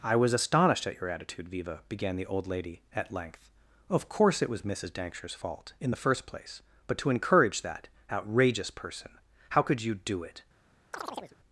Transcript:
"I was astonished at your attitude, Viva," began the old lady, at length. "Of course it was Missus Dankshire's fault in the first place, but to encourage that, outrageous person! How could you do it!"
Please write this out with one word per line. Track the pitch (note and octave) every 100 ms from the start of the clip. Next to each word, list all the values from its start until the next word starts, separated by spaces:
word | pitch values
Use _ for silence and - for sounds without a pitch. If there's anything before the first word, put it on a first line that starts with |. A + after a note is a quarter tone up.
"I | A#2
was | A#2 B2
astonished | A#2 - D#3+ F3 B2+ -
at | -
your | F2+
attitude, | E2+ F2 - F2
Viva," | F2+ E2+ D#2 _
began | G#2 G2
the | F#2
old | F#2+ F#2+ F#2
lady, | F#2 F2 E2+ _
at | - -
length. | F#2 E2 - - _ _ _ _
"Of | F3 -
course | - G#3 -
it | -
was | A2
Missus | G2+ G2 F#2
Dankshire's | - F2 - -
fault | - F2+ D#2 - -
in | B2+
the |
first | A#2 C3+ B2+ -
place, | - - - _ _
but | - B2
to | D3
encourage | B2 - F3+ A2+ -
that, | F2 - - _ -
outrageous | G2+ G2+ A2+ C3 G#2+ F#2
person! | - F2 - - _ _ _ _
How | D3+
could | - C3
you | A2+
do | G2+ - F#2+
it!" | E2 - _ _ _ _ _ - - B3+ E3+ - _